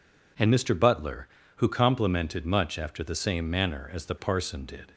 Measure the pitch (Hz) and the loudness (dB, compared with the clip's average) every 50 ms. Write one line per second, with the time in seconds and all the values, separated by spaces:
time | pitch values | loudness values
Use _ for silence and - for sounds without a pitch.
0 | _ _ _ _ _ _ _ - 113 107 127 127 - - 110 80 113 120 113 78 | _ _ _ _ _ _ _ 2 4 4 4 4 4 0 2 4 4 4 4 2
1 | 76 71 64 67 - _ _ _ _ _ _ - 123 113 - - 123 123 131 120 | -4 -8 -8 -8 -14 _ _ _ _ _ _ 0 0 0 2 4 4 4 4 2
2 | 110 95 90 85 82 80 - 90 76 85 98 104 87 80 - - 78 78 _ - | 2 2 2 0 0 -2 -4 -6 -2 0 2 2 2 0 -4 -8 -8 -8 _ -8
3 | 82 - 82 - - 104 92 85 82 80 85 92 95 90 76 67 67 - - 82 | -6 -6 -6 -4 -2 -2 -2 -2 -2 -2 0 0 0 -2 -2 -6 -10 -10 -10 -10
4 | - - 90 - - - 95 92 - - - 71 67 69 - - - - - | -8 -8 -8 -6 -2 -2 -2 -2 -2 -6 -8 -10 -10 -12 -14 -16 -16 -18 -20